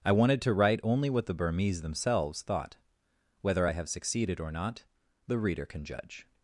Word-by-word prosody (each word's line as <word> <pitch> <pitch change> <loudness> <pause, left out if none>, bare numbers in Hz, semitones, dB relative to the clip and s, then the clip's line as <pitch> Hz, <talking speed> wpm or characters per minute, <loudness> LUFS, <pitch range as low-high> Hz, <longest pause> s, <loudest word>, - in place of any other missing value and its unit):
I 100 - +4
wanted 120 +6 +6
to 120 - +3
write 105 +2 +5
only 125 +6 +2
what 120 -3 0
the 95 - -2
Burmese 85 +2 -1
themselves 80 +1 -1
thought; - - -4 0.6
whether 95 -3 +2
I 85 - +3
have 85 -2 -6
succeeded 110 -8 -1
or 80 -1 -6
not, 100 +8 -6 0.4
the 120 - 0
reader 85 -10 -1
can 75 - -11
judge. - - -11
100 Hz, 185 wpm, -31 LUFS, 85-115 Hz, 0.6 s, wanted